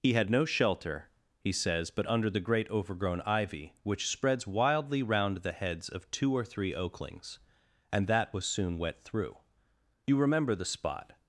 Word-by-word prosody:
'He 130 Hz, -2 st, +6 dB
had 110 Hz, -3 st, +3 dB
no 130 Hz, +6 st, +5 dB
shelter, 160 Hz, -, 0 dB, 0.3 s
he 100 Hz, -, -1 dB
says, 85 Hz, -3 st, 0 dB
but -, -, -2 dB
under 115 Hz, -1 st, +2 dB
the 105 Hz, -, 0 dB
great 110 Hz, +3 st, +1 dB
overgrown 95 Hz, -4 st, -2 dB
ivy, 100 Hz, -8 st, -1 dB
which 100 Hz, -1 st, -1 dB
spreads 130 Hz, -2 st, +1 dB
wildly 140 Hz, +6 st, +2 dB
round 100 Hz, -4 st, +2 dB
the 85 Hz, 0 st, -4 dB
heads 85 Hz, -2 st, -5 dB
of 95 Hz, 0 st, -10 dB
two 135 Hz, -1 st, +1 dB
or 125 Hz, -2 st, +1 dB
three 100 Hz, -3 st, -4 dB
oaklings; 90 Hz, -1 st, -7 dB, 0.5 s
and 100 Hz, -2 st, +2 dB
that 110 Hz, -1 st, +2 dB
was 95 Hz, -2 st, -3 dB
soon 90 Hz, -4 st, 0 dB
wet 85 Hz, -1 st, -3 dB
through.' -, -, -5 dB, 0.7 s
You 140 Hz, +1 st, +5 dB
remember 145 Hz, -4 st, +4 dB
the 90 Hz, -, -6 dB
spot. 90 Hz, -, -4 dB
105 Hz, 175 wpm, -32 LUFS, 90-120 Hz, 0.7 s, He